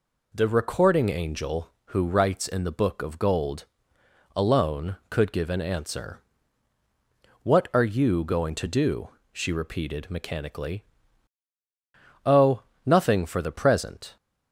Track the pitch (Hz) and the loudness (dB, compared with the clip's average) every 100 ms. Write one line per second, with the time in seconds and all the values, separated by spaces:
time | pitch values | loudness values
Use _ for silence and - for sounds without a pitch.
0 | _ _ _ 101 110 117 - - 185 170 | _ _ _ -2 2 2 0 2 4 4
1 | 107 85 80 78 71 80 80 _ _ 98 | 2 0 -4 -4 -4 -6 -6 _ _ -2
2 | 87 98 98 95 - 95 87 78 101 - | 2 2 2 0 -6 -4 -4 -2 -2 -2
3 | 78 78 101 90 71 71 - _ _ _ | -10 -2 0 0 0 -6 -14 _ _ _
4 | _ _ _ - 101 135 80 73 85 98 | _ _ _ -2 2 2 0 -2 -6 -10
5 | _ - 104 90 80 92 87 87 73 - | _ -2 0 -2 -4 -4 -4 -6 -6 -12
6 | - - _ _ _ _ _ _ _ _ | -12 -16 _ _ _ _ _ _ _ _
7 | _ _ _ _ 107 165 - 127 117 110 | _ _ _ _ 2 2 4 0 0 0
8 | 135 87 80 85 82 82 90 127 147 62 | 0 0 0 -2 -2 -4 -4 0 0 -2
9 | 52 _ _ - - 80 80 - 76 73 | -8 _ _ -8 -4 -4 -4 -6 -6 -8
10 | - 85 - 82 73 - 71 101 _ _ | -8 -10 -6 -8 -8 -8 -8 -8 _ _
11 | _ _ _ _ _ _ _ _ _ _ | _ _ _ _ _ _ _ _ _ _
12 | _ _ 135 143 135 127 _ _ - 175 | _ _ 4 6 6 2 _ _ 2 4
13 | 151 101 82 92 80 - 139 107 - - | 4 2 0 -4 -4 2 2 2 0 -14
14 | - _ _ _ _ | -20 _ _ _ _